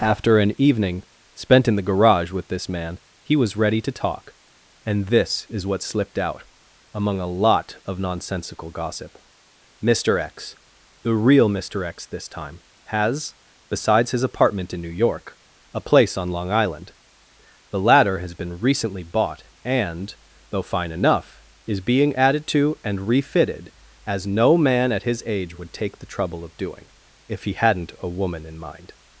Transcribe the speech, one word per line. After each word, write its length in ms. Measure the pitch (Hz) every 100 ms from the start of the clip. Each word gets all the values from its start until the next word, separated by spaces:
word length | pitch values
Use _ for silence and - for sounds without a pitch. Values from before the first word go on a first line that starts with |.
"After 380 | 110 107 117 110
an 160 | 101 -
evening 460 | 143 117 95 90 - _ _
spent 320 | - - 127 123
in 80 |
the 80 | 101
garage 480 | 92 95 113 92 85
with 160 | 92 -
this 200 | 92 -
man, 320 | 87 82 87 _ _
he 140 | -
was 200 | 151 110
ready 260 | 104 107 110
to 100 | 120
talk, 420 | - 92 - - _ _ _ _ _
and 220 | - 104 98
this 380 | 117 92 - -
is 200 | 110 95
what 160 | 95
slipped 340 | - 107 98 -
out, 260 | 87 69 - _ _ _ _
among 280 | 107 101 95
a 100 | 90
lot 480 | 90 110 92 - -
of 140 | - 92
nonsensical 720 | 95 90 - 92 - - 82
gossip. 480 | 82 82 - - - _ _ _ _ _ _
Mister 380 | 107 117 - 95
X, 380 | 76 - - - _ _ _ _
the 100 | 117
real 340 | 113 113 139 110
Mister 340 | 98 - 101
X 240 | 87 - -
this 200 | 87 -
time, 340 | - 73 85 _ _
has, 500 | - 107 107 143 - - _ _ _
besides 400 | 101 - 110 120
his 140 | 120
apartment 500 | 123 - 123 101 90
in 80 | 90
New 80 | 85
York, 480 | 85 113 - - - _ _ _
a 100 | 110
place 360 | - 143 110 -
on 140 | 90
Long 200 | 87 90
Island. 420 | 107 104 76 92 _ _ _ _ _ - _ _
The 100 | 98
latter 380 | 104 139 104 92
has 140 | 90
been 260 | 85 87 87
recently 440 | 120 139 107 95
bought 400 | 85 110 92 76 - _
and, 520 | 123 131 92 82 98 - _ _ _
though 140 | 101
fine 280 | - 92 85
enough, 520 | 85 135 107 - - - _ -
is 120 | 101
being 360 | 92 127 147
added 320 | - 135 147 151
to 280 | 147 147 156
and 240 | 110 101 98
refitted 640 | 131 135 180 117 76 - - - - -
as 180 | 101
no 320 | 98 101 123 175
man 340 | 143 123 123
at 120 | 104
his 200 | 120 117 -
age 320 | 104 87 87
would 140 | 87
take 260 | - 104 -
the 100 | -
trouble 340 | - 90 85
of 140 | 82 -
doing, 320 | 92 - - _ _ _ -
if 160 | 104
he 100 | 104
hadn't 400 | 92 113 92 85 -
a 80 | 90
woman 380 | 87 92 85 80
in 100 | 80
mind. 360 | 80 73 - - _ _